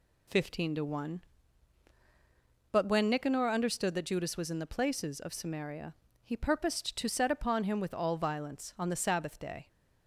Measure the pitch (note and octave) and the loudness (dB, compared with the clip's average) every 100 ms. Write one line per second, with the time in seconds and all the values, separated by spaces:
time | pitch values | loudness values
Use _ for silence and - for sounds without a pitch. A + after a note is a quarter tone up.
0 | _ _ - G3 - - E3 D#3 D3 D3 | _ _ 0 0 0 -2 -2 0 -2 -2
1 | D3 F3 - - _ _ _ _ - - | -4 -6 -12 -20 _ _ _ _ -20 -20
2 | - _ _ _ _ _ _ G#3+ G3 G#3+ | -20 _ _ _ _ _ _ 2 4 4
3 | G#3+ B3 C#4 C4 A#3+ A3+ A#3 - F#3+ F3 | 4 2 2 2 2 2 2 2 0 0
4 | E3 F#3 E3+ - E3 E3 D#3 - C4+ C4 | 0 -2 0 -2 -4 -4 -4 0 0 0
5 | D#3 C#3 E3 - E3+ D#3 D3 D3+ D#3 - | -4 -6 -8 -6 -4 -4 -6 -8 -10 -14
6 | _ _ - A#3 - D4+ F4 - - - | _ _ -8 -2 0 2 2 -2 -6 -4
7 | A#3 - C4 C#4+ A#3+ A3+ G3 G#3+ F#3 - | -2 2 2 2 2 2 2 0 0 0
8 | E3 E3 D#3+ D3+ D3 C#3 - - F3 F3 | 0 2 0 -2 -6 -8 -12 -4 -2 0
9 | - F3 D#3 - - - - _ _ _ | 2 2 0 -8 -10 -10 -14 _ _ _